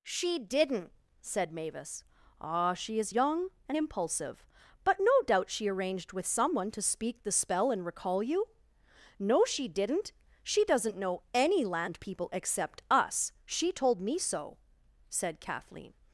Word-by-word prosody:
"She 350 -1 -1
didn't," 255 - 0 0.3
said 180 -6 -2
Mavis. 160 -1 -8 0.4
"Ah, 170 +3 +1
she 220 +5 -4
is 210 -3 -2
young 305 - +2 0.2
and 290 +4 -1
impulsive. 200 - -3 0.4
But 390 0 +4
no - - +7
doubt - - +3
she 215 - -2
arranged 190 -2 -4
with 185 -1 -6
someone 230 - +2
to 215 - -9
speak 235 +4 0
the 205 - -3
spell 195 +10 +3
and 185 -5 -3
recall 185 +3 -2
you?" 360 - 0 0.7
"No, 235 - +5
she 290 - -1
didn't. 255 - -1 0.3
She 420 - +4
doesn't 235 - +2
know 185 -2 -3
any 290 - +4
land 170 -2 -3
people 185 -3 -7
except 185 - -2
us. - - +4
She 340 +3 0
told 255 - +2
me 230 - -2
so," 380 - -3 0.5
said - - -2
Kathleen. - - -10
220 Hz, 150 wpm, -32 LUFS, 185-305 Hz, 0.7 s, no